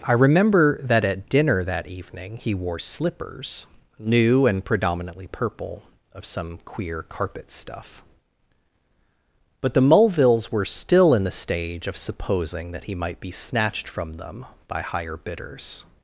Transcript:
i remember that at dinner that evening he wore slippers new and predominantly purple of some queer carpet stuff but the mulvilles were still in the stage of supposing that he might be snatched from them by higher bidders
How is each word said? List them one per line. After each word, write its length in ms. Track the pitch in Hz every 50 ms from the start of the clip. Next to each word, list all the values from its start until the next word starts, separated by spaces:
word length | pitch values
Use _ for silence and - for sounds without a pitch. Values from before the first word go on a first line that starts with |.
| -
i 100 | - 120
remember 680 | 117 135 139 151 175 202 220 202 185 156 147 - -
that 240 | 143 123 120 113 104
at 240 | 98 92 95 - -
dinner 340 | 131 139 156 151 107 92 90
that 220 | 87 90 85 -
evening 540 | - 90 92 87 - - 87 90 98 110 113
he 160 | - 117 101
wore 240 | 92 90 87 85 85
slippers 880 | - - - - 151 170 160 _ - 90 90 - - - - - - _ - - _ _ _ -
new 480 | 107 110 117 120 113 113 123 135 139
and 160 | 120 98 95 -
predominantly 640 | - 113 98 95 90 87 87 87 87 85 - 95
purple 560 | - - - 123 104 _ - 92 90 90 95 _ _ _ _ _ _ _
of 120 | 98 -
some 340 | - - 98 85 85 85 80 -
queer 380 | - - - 95 82 82 80 78
carpet 480 | _ - - 101 92 - - - -
stuff 500 | - - - - - - - - - - - _ _ _ _ _ _ _ _ _ _ _ _ _ _ _ _ _ _ _ _ _ _ _ _ _ _ _ _ _ _ _
but 120 | - 127 -
the 80 | 131
mulvilles 720 | 127 139 156 196 226 220 180 160 135 123 117 113 107 -
were 140 | - 107 98
still 500 | - - - - - 175 185 185 165 127
in 100 | 104 95
the 80 | 92
stage 560 | - - - - 92 85 85 85 85 85 -
of 100 | 98 92
supposing 760 | - - - 107 - - - 101 90 82 76 82 85 85 85 85
that 120 | 80 -
he 100 | - 98
might 260 | 87 85 87 85 _
be 100 | - 92
snatched 560 | - - - - - 113 107 107 - - -
from 280 | - - - 85 80 80
them 320 | 82 90 87 85 117 127 - - _ _
by 140 | - 90 85
higher 340 | - - - 87 85 82 80
bidders 680 | 80 _ 87 87 - - - 69 67 - - - - - _ _ _